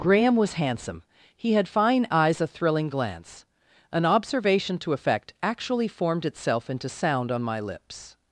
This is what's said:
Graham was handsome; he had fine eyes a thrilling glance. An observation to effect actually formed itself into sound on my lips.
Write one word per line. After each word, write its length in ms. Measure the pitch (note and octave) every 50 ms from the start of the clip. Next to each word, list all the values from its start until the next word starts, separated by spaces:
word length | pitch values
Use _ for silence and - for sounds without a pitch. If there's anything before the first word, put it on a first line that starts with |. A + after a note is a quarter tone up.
Graham 340 | - F3 G3 G#3 A#3 B3+ B3
was 180 | A3+ G#3+ F#3 -
handsome; 500 | E3+ D#3 C3 A#2+ A2 - - E2+ E2 - _ _ _ - _ _
he 160 | _ - A#3 G#3+
had 140 | G#3+ F#3+
fine 420 | - - G#3+ G#3 A#3 C4 C4 A#3+ -
eyes 300 | - D#3+ D#3 D#3+ E3 -
a 80 | E3
thrilling 400 | - - - E3+ D#3+ D#3 D#3 D#3
glance. 560 | D3+ C#3 C3+ B2 G#2 F2+ E2 E2+ - - - _ _ _ _ _ _ _ _ _ _
An 140 | - E3+ E3+
observation 720 | E3 F#3+ A3+ G#3+ - - C4 G3+ G3+ F#3+ G3 - - F#3
to 160 | E3+ - E3+ D3
effect 400 | - - D3 A2+ G#2+ _ - _ _
actually 460 | - G3+ A#3 - - - B3+ A#3+ A#3 G#3
formed 340 | - - F3+ E3 E3 E3+ D3+
itself 460 | D#3 - - - D3+ A#2 A#2+ - -
into 180 | C3 B2+ -
sound 460 | C3 - - - D#3+ C#3+ B2+ B2 A#2+
on 100 | B2+ A#2+
my 180 | A#2+ A#2 A2+ A2
lips. 580 | G#2 G2+ F2+ - _ _ - - - - - _ _ _